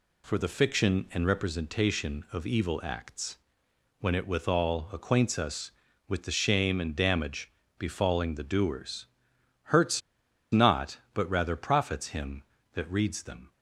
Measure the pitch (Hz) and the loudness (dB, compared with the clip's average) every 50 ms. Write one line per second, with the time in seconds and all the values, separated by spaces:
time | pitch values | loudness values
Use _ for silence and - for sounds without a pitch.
0 | _ _ _ _ _ - 110 92 92 87 - - - - - - 117 101 95 92 | _ _ _ _ _ -4 -2 -2 -2 -4 0 0 0 0 2 2 2 4 2 2
1 | - - - 90 85 92 101 98 - 90 80 87 80 78 - - 107 104 98 - | -2 -2 -2 0 2 2 2 0 -2 -4 -4 -4 -6 -4 -2 0 0 0 0 -2
2 | - 78 71 76 82 - - 87 80 - 123 113 101 87 78 - - 76 62 - | -6 -6 -6 -8 -10 -8 -8 -8 -4 0 0 0 0 0 -2 -4 -4 -6 -8 -8
3 | - - _ - - - - _ _ _ _ _ _ _ _ _ _ _ _ _ | -10 -16 _ -10 -10 -10 -12 _ _ _ _ _ _ _ _ _ _ _ _ _
4 | - 98 87 92 - 95 90 80 - - 90 87 85 82 85 82 80 - - 80 | -2 0 0 0 0 -2 -2 -2 0 2 2 2 2 2 0 -2 -4 -8 -12 -12
5 | - - 127 123 123 117 - - 80 76 - - - - _ _ _ _ _ _ | 0 2 4 4 4 2 0 -4 -4 -4 -6 -8 -10 -12 _ _ _ _ _ _
6 | _ - 98 87 - - 87 - - - 104 95 98 95 92 92 87 82 76 82 | _ -6 -6 -6 -4 -4 -4 -2 2 2 4 4 4 2 2 0 -2 -2 0 2
7 | 92 95 92 85 76 71 71 - - _ _ _ _ _ _ _ 95 85 - - | 2 2 2 2 0 -4 -8 -12 -14 _ _ _ _ _ _ _ -8 -8 -2 0
8 | 101 92 87 87 85 82 78 73 69 71 95 98 101 85 69 64 - - - - | 0 2 2 2 0 -2 -4 -6 -6 -2 0 0 0 0 -2 -6 -10 -12 -14 -14
9 | - _ _ _ _ _ _ _ _ _ _ _ _ - - 160 165 170 - - | -14 _ _ _ _ _ _ _ _ _ _ _ _ 4 4 4 4 4 -2 -6
10 | _ _ _ _ _ _ _ _ _ _ - 110 117 113 82 65 69 - - - | _ _ _ _ _ _ _ _ _ _ 6 8 8 8 6 4 -2 -6 -10 -18
11 | _ _ _ 107 95 87 92 87 85 78 85 - - - 139 147 135 - 78 71 | _ _ _ -4 -2 2 2 0 2 0 -2 -4 0 2 2 2 2 -2 -6 -6
12 | - - - 80 71 69 69 69 - _ _ _ _ _ _ 92 78 80 92 101 | -6 -6 -6 -6 -6 -6 -8 -10 -14 _ _ _ _ _ _ -8 -6 -2 0 0
13 | 107 98 - - - - 62 60 64 - _ _ | 0 0 -2 -8 -12 -12 -14 -14 -18 -20 _ _